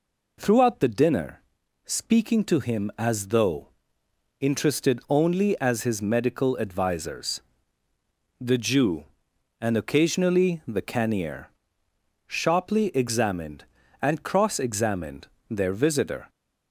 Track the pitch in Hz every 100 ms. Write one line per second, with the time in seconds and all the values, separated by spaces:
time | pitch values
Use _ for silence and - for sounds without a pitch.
0 | _ _ _ _ - 226 247 - 131 104
1 | 160 117 67 - _ _ _ _ - -
2 | _ 226 226 226 - 165 117 110 101 -
3 | 117 110 98 113 104 73 - _ _ _
4 | _ _ _ _ 139 139 156 131 139 120
5 | - 143 170 180 202 190 131 113 123 104
6 | 101 117 120 - 131 127 98 90 92 85
7 | 76 64 - - _ _ _ _ _ _
8 | _ _ _ _ 123 127 110 135 113 78
9 | - _ _ _ _ _ 113 113 - 147
10 | 165 - 180 180 185 165 - 101 - 120
11 | 110 104 80 69 - _ _ _ _ _
12 | _ _ _ - 165 175 - 214 214 135
13 | 117 113 107 90 78 73 - _ _ _
14 | 139 160 - 190 208 - 127 104 110 95
15 | 78 69 - _ _ 107 92 98 151 143
16 | 85 65 - _ _ _ _